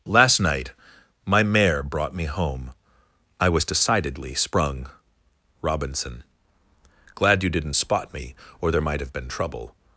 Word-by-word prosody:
"Last 120 +4 +7
night 70 -10 -1 0.5
my 105 +2 +5
mare 105 -8 +3
brought 70 +5 -5
me 85 -3 -4
home. 70 -5 -5 0.7
I 90 - +4
was 80 -2 +1
decidedly 65 -2 0
sprung, 70 -1 -1 0.7
Robinson. 70 -5 -4 0.9
Glad 100 -1 +4
you 95 - +1
didn't 80 -5 -3
spot - - 0
me, 60 +2 -11 0.3
or - - 0
there - - +2
might 75 -1 -3
have 65 -2 -10
been 65 - -9
trouble. 65 - -7
75 Hz, 140 wpm, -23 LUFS, 70-90 Hz, 0.9 s, Last